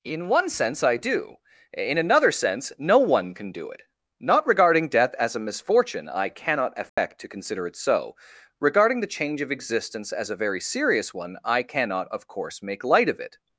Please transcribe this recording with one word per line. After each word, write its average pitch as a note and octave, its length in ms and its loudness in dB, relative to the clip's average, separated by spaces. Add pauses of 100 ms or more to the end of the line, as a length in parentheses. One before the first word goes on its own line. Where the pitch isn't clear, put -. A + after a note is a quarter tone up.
"In E3 260 -8
one E4 200 2
sense C#3 320 -2
I B2 160 4
do; A#2+ 380 -4 (380)
in B2+ 260 -2
another G#3 320 6
sense G#2+ 480 -2
no F3 180 4
one A2+ 380 4
can G2+ 160 -10
do E2 180 -10
it. - 140 -16 (360)
Not A3 280 2
regarding E3+ 400 4
death B2 320 2
as A#2 160 0
a A2 120 -4
misfortune, G#2 640 0
I F#2+ 180 -2
cannot C3+ 480 -2
affect - 460 -4
to A2 60 -12
consider F#2 400 -6
it E2+ 80 -8
so. F2 400 0 (440)
Regarding G#3 420 2
the G#3 120 -6
change D3 280 -6
of C3+ 100 -6
existence A2 600 -6
as G#2 200 -6
a F#2+ 100 -4
very G2+ 180 -2
serious A#3 540 -2
one, F2+ 300 -10
I A#2+ 180 0
cannot, A2 480 -2
of - 160 -8
course, - 360 -10
make G2 200 -8
light F3 280 4
of F2+ 100 -6
it." - 160 -12 (220)